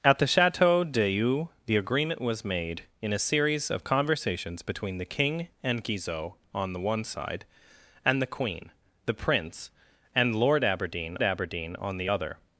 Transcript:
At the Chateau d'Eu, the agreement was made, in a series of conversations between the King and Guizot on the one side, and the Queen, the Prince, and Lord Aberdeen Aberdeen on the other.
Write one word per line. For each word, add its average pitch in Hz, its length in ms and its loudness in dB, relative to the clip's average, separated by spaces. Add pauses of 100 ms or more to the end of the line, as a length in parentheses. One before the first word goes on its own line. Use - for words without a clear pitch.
At 139 140 8
the 147 80 4
Chateau 175 580 4
d'Eu, 123 640 2 (180)
the 110 100 4
agreement 135 420 0
was 117 240 -2
made, 85 420 -4 (180)
in 107 100 0
a 101 60 0
series 151 500 0
of - 140 -4
conversations 135 800 -2
between 95 340 -6
the 90 80 -6
King 160 440 -4 (120)
and 120 220 -2
Guizot 85 500 -6 (220)
on 95 180 -2
the 90 60 -6
one 107 240 -2
side, - 420 -8 (580)
and 135 160 2
the 131 60 0
Queen, 95 460 -6 (340)
the 117 80 0
Prince, - 560 -2 (460)
and 123 200 4
Lord 131 280 4
Aberdeen 90 580 -2
Aberdeen 87 540 -2
on 95 220 -6
the 92 140 -2
other. 85 300 -2 (220)